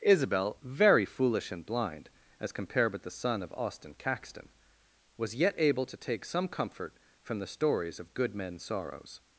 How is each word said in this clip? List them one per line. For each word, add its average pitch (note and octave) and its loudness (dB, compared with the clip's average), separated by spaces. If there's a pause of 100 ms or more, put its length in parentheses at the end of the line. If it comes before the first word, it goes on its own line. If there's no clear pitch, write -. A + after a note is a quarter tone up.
Isabel, G#2+ 4
very C#3 6
foolish A#2 2
and F2 -8
blind G2 -4 (300)
as G#2 -4
compared A2+ 0
with G2 -10
the F2+ -8
son A2+ -4
of E2+ -12
Austin G2 -8
Caxton, - -8 (680)
was A2 -6
yet E3 2
able C3+ 2
to A#2+ -10
take - -6
some F#3 -2
comfort G2 -6 (260)
from A2 -6
the G2 -6
stories G2 -2
of - -14
good A#2+ -2
men's F#2 -8
sorrows. D#2 -8 (180)